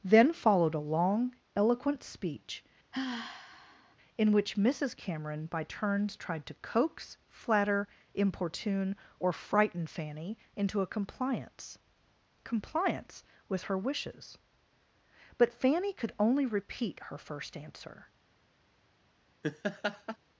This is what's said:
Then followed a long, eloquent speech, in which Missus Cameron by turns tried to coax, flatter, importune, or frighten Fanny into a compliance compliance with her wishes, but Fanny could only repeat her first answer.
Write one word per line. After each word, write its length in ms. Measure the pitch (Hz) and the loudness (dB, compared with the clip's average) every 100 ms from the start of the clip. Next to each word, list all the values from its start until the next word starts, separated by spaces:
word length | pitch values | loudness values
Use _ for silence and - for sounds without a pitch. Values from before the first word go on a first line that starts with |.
Then 300 | 185 220 262 | 8 8 8
followed 400 | 330 220 190 165 | 4 4 6 4
a 60 | 156 | 2
long, 560 | 147 156 180 214 247 - _ - | -2 0 2 0 -2 -6 _ 2
eloquent 460 | 214 240 285 285 | 2 2 0 -4
speech, 600 | - - 180 143 - - _ _ _ 262 262 233 233 - - - - - _ _ _ - | -10 -6 -6 -6 -10 -14 _ _ _ -6 -4 -6 -10 -14 -18 -20 -20 -20 _ _ _ 2
in 140 | 214 | 4
which 260 | 208 202 - | 4 2 2
Missus 360 | 208 294 269 | 2 2 -4
Cameron 520 | - - 156 151 151 156 | -4 -6 -6 -6 -6 -6
by 180 | 160 | -6
turns 520 | 156 - 202 202 208 - | -6 -4 0 0 0 -4
tried 300 | - 160 - | -6 -6 -6
to 60 | - | -14
coax, 640 | - 226 330 - - - _ | 0 2 2 -2 -18 -18 _
flatter, 600 | - - 214 202 202 208 - _ | -12 2 2 4 0 -2 -12 _
importune, 840 | - 202 - 170 - 208 196 190 196 - _ | 2 2 2 -4 -2 -2 0 0 -4 -10 _
or 120 | 185 | -2
frighten 540 | - - 208 214 175 160 | -2 0 4 4 0 -6
Fanny 520 | - 151 151 170 226 _ - | -6 -8 -6 -8 -10 _ -2
into 240 | 202 214 | 0 2
a 60 | 196 | 0
compliance 920 | 220 196 - 254 208 117 - - - _ _ _ _ _ _ | -2 -4 -4 -2 -2 -4 -14 -18 -18 _ _ _ _ _ _
compliance 800 | - 226 - 311 370 156 - - _ - _ | -4 -4 -2 -2 0 -2 -8 -20 _ -20 _
with 160 | 185 | -4
her 140 | - 190 | -2 -2
wishes, 580 | 214 294 - - - - _ _ _ _ _ _ _ - - - | -2 -4 -8 -12 -18 -20 _ _ _ _ _ _ _ -20 -20 2
but 120 | 240 | 2
Fanny 440 | - 262 320 403 | 4 2 2 -2
could 180 | - 208 - | -4 -8 0
only 260 | 214 277 | 2 2
repeat 560 | 262 208 - - 214 - | 0 -2 -6 -6 -6 -6
her 120 | - 143 | -12 -14
first 400 | - 147 - - | -10 -10 -10 -12
answer. 520 | 151 - - - - _ _ _ _ _ _ _ _ _ _ _ _ _ 156 147 208 - 202 202 - - _ | -14 -14 -16 -16 -20 _ _ _ _ _ _ _ _ _ _ _ _ _ -6 -4 -8 -4 -8 -6 -14 -14 _